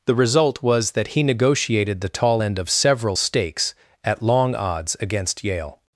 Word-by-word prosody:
The 130 - +2
result 130 +4 +3
was 120 -4 +2
that 110 -1 -3
he 150 - +1
negotiated 115 -7 +1
the 95 - -4
tall 115 0 +1
end 100 -3 -2
of 90 -2 -5
several 115 -9 +3
stakes - - 0 0.3
at 105 +2 -2
long 125 +2 +2
odds 85 -4 -3
against 100 -6 -3
Yale. 85 -8 -6
110 Hz, 170 wpm, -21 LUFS, 95-125 Hz, 0.3 s, result